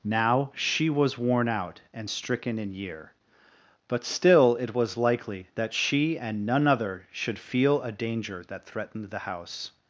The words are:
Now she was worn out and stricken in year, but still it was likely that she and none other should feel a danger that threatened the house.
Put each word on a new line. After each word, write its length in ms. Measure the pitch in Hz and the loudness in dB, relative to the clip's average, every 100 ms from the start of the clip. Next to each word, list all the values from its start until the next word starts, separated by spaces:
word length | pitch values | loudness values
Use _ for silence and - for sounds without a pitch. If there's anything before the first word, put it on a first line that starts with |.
Now 480 | 104 110 113 127 139 | 0 2 4 4 0
she 340 | - - - 160 | -4 -4 0 0
was 280 | 147 139 - | 2 2 2
worn 300 | 120 123 117 | 0 2 2
out 340 | 107 90 - _ | 0 -4 -10 _
and 160 | 117 107 | -12 -8
stricken 500 | - - 123 123 110 | -8 -4 -4 -2 -4
in 160 | 104 | -6
year, 380 | 95 98 80 78 _ _ _ _ _ _ _ _ | -6 -8 -10 -16 _ _ _ _ _ _ _ _
but 160 | 123 | -4
still 520 | - - 180 175 123 120 | -4 2 6 8 8 4
it 180 | 120 | -2
was 220 | 117 113 120 | 0 -2 2
likely 500 | 120 120 - 98 90 - | 2 2 -4 -10 -8 -6
that 180 | 110 | -4
she 420 | - - 143 156 165 | -2 -2 0 0 -2
and 300 | 117 107 104 | -4 -4 0
none 200 | 135 147 | 2 4
other 360 | 127 104 92 - | 4 0 -6 -12
should 280 | - - 101 | -8 -6 -6
feel 440 | - 123 135 143 | -4 2 4 2
a 100 | 123 | -2
danger 520 | 104 113 113 104 92 87 | -6 -4 -4 -4 -10 -10
that 160 | 95 | -14
threatened 460 | - 110 104 110 101 | -10 -10 -8 -10 -10
the 100 | 104 | -8
house. 500 | - 90 87 - - _ | -8 -10 -10 -12 -14 _